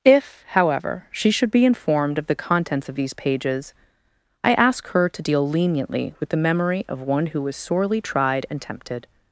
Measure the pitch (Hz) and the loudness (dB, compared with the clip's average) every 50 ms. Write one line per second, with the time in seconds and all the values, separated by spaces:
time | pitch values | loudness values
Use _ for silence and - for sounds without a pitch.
0 | _ 262 269 277 - - - - _ - - 190 180 160 143 - - - - 185 | _ 8 6 6 4 -4 -20 -20 _ 0 2 2 4 4 2 -2 -4 -6 -8 -8
1 | - _ - - - 214 214 - 254 214 - 240 247 254 240 - - - 151 147 | -10 _ -12 0 0 2 2 2 0 2 4 4 4 4 2 2 0 0 2 2
2 | 147 147 147 151 156 - 147 - - - 175 175 165 - 151 139 135 - 135 143 | 2 0 -2 -4 -2 -2 -4 -4 0 0 0 0 0 -2 -4 -4 -4 -6 -6 -6
3 | 135 131 - - - 143 135 131 - 135 131 131 139 - _ _ _ _ _ _ | -6 -6 -6 -4 -2 -2 -2 0 -2 -4 -4 -4 -6 -12 _ _ _ _ _ _
4 | _ _ _ _ _ _ _ _ - 233 240 - 233 254 254 - - - - 180 | _ _ _ _ _ _ _ _ 2 2 4 4 4 2 2 -2 -8 -2 0 0
5 | 180 180 - - 160 - 147 143 143 143 151 165 175 180 165 139 131 - - 127 | 0 0 -2 -6 -2 0 0 2 0 0 0 0 0 2 0 -2 -2 -2 -4 -4
6 | 123 127 - _ 151 - - 160 156 160 165 175 175 180 180 - - - 135 131 | -4 -6 -6 _ -6 -4 -2 0 0 0 0 0 0 -2 -2 -4 -4 -8 -10 -8
7 | 131 135 139 143 165 160 156 151 139 139 139 - - - 175 180 196 196 220 220 | -4 -2 -2 -2 -2 -2 -4 -4 -4 -4 -6 -8 -6 -2 -2 -2 0 0 -2 -4
8 | - - - 143 135 131 135 135 - - 156 143 - - - 120 - - 123 120 | -4 -4 -2 0 0 0 0 -2 -4 -6 -8 -8 -8 -10 -12 -14 -10 -10 -10 -10
9 | - _ _ _ _ _ | -10 _ _ _ _ _